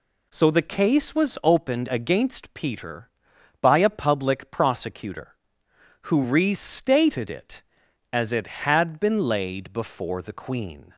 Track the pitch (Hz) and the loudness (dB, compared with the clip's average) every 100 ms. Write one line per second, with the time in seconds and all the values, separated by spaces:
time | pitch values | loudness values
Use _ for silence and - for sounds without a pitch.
0 | _ _ _ - 156 156 - - 202 285 | _ _ _ 2 4 4 0 0 2 2
1 | - 311 302 - 156 170 - 120 123 123 | 0 -2 -2 0 2 2 2 -4 -2 -4
2 | 117 190 254 - - - 151 104 85 80 | 0 0 0 -6 -18 -8 -6 -6 -10 -14
3 | 120 _ _ _ _ _ 131 151 208 - | -18 _ _ _ _ _ 4 6 4 2
4 | 147 143 135 131 - - 143 123 110 - | 0 0 0 -2 -6 0 0 0 -8 -10
5 | 104 78 - _ _ _ _ _ _ _ | -12 -12 -16 _ _ _ _ _ _ _
6 | - 156 123 143 190 196 - - - 277 | 0 2 4 2 2 -2 -8 -6 2 4
7 | 320 - 107 73 - - _ _ _ _ | 4 0 -8 -10 -14 -20 _ _ _ _
8 | _ 120 113 117 95 - 143 156 170 156 | _ -2 0 -2 -4 -6 2 2 2 -2
9 | 208 220 139 104 92 95 92 107 110 - | -2 0 0 0 -2 -8 -8 -8 -8 -8
10 | 87 90 90 - - 127 98 73 65 | -6 -4 -6 -12 -6 -6 -6 -10 -20